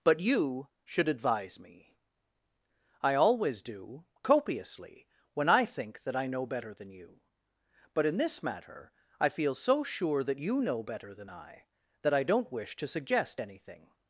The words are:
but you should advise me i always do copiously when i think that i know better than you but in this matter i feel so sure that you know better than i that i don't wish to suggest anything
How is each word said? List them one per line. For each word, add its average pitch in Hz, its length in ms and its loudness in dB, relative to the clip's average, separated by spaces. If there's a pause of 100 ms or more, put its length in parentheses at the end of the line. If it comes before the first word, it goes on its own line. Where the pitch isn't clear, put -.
but 160 160 6
you 160 500 0 (140)
should - 240 0
advise 113 520 0
me 90 380 -20 (1040)
i 139 120 4
always 165 480 4
do 107 440 -10 (180)
copiously 113 840 0 (260)
when 147 140 0
i 220 180 6
think 110 380 -10
that 127 120 -4
i 131 120 -2
know 131 180 -4
better 117 280 -6
than 98 160 -16
you 92 320 -18 (720)
but 151 120 2
in 156 120 0
this 311 240 0
matter - 500 -8 (280)
i 147 100 2
feel 143 240 0
so 269 300 2
sure 151 400 0
that 135 160 -2
you 220 220 -2
know 139 240 -2
better 104 300 -10
than 98 160 -14
i - 380 -16 (360)
that 143 120 4
i 139 100 2
don't 208 280 2
wish 110 240 -6
to 147 120 -4
suggest 165 540 -2
anything 95 500 -12 (200)